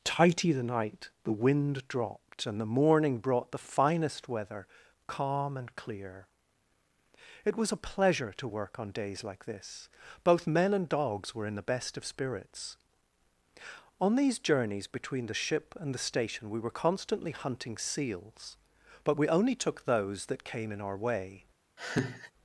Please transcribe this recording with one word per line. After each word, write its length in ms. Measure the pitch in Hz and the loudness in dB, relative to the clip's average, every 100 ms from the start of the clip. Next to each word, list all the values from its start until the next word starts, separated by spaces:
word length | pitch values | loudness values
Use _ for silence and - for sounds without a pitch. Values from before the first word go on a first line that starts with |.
Tighty 480 | - - 170 170 170 | -2 6 6 6 2
the 120 | 135 | 2
night 460 | 120 120 110 - - _ | 0 0 -2 -6 -20 _
the 60 | 110 | -4
wind 520 | 107 123 147 143 135 - | 4 4 6 2 -2 -4
dropped 580 | 127 107 104 _ - | -4 -4 -6 _ -10
and 140 | 127 104 | -6 -4
the 60 | |
morning 540 | 110 120 156 156 151 123 | 0 4 6 6 4 0
brought 320 | 131 123 - | 2 0 0
the 60 | 135 | -12
finest 680 | - - 139 170 151 - - | -2 4 4 4 0 -4 -6
weather, 380 | 117 104 104 95 - - _ | -6 -4 -10 -12 -20 -20 _
calm 500 | - - 139 139 143 | -12 -4 -2 0 -2
and 200 | 135 120 | -6 -10
clear. 520 | - - 104 98 95 - _ _ _ _ _ _ _ _ _ - - | -12 -10 -8 -10 -14 -20 _ _ _ _ _ _ _ _ _ -20 -2
It 100 | 208 | -2
was 160 | 220 214 | 0 -2
a 60 | 196 | -2
pleasure 560 | - - 196 147 117 - | -6 4 4 4 -2 -6
to 100 | |
work 340 | 123 104 101 - | -6 -4 -4 -6
on 140 | 104 | -6
days 300 | 107 101 95 | -4 -4 -6
like 220 | 107 98 | -8 -10
this. 440 | - 101 - - - _ - - | -10 -10 -12 -16 -18 _ -20 0
Both 240 | 175 170 - | 4 4 6
men 260 | 160 190 | 4 4
and 140 | 202 165 | 2 2
dogs 480 | 147 139 104 - | 0 2 -2 -6
were 120 | 113 104 | -6 -4
in 80 | |
the 80 | 104 | -4
best 340 | 98 127 - - | -2 -2 -4 -10
of 80 | |
spirits. 720 | - - 135 104 - - - - _ _ _ _ _ _ _ - - - - _ | -10 -6 -4 -4 -8 -14 -14 -16 _ _ _ _ _ _ _ -20 -18 -18 -20 _
On 140 | 190 | 2
these 240 | 247 277 233 | 4 4 2
journeys 480 | - 143 113 101 - | 2 4 4 -2 -6
between 400 | 127 - 131 117 | -8 -4 -4 -2
the 80 | |
ship 400 | 107 - 156 - - | -4 0 -2 -2 -8
and 120 | 147 | -6
the 60 | 123 | -4
station 500 | - 139 113 - 107 | -2 0 -2 -4 -6
we 120 | 113 | -4
were 100 | 113 | -4
constantly 640 | - 165 190 - 214 175 | 0 0 0 -4 -4 -4
hunting 440 | - 143 120 123 107 | -6 -6 -4 -8 -6
seals, 800 | - - 135 90 101 - - - _ _ - - | -6 -2 -2 -4 -8 -18 -18 -18 _ _ -20 -4
but 160 | - 143 | 0 2
we 80 | 151 | 4
only 280 | 165 247 | 4 4
took 300 | 240 - - | 2 -2 -2
those 420 | - 117 98 98 - | 0 2 2 -6 -6
that 180 | - | -8
came 260 | - 120 110 | -6 -6 -6
in 100 | 104 | -6
our 160 | 101 98 | -6 -4
way. 480 | 117 110 92 98 _ _ _ - - 147 127 - - _ | -2 -2 -4 -14 _ _ _ -14 -4 -2 -2 -8 -18 _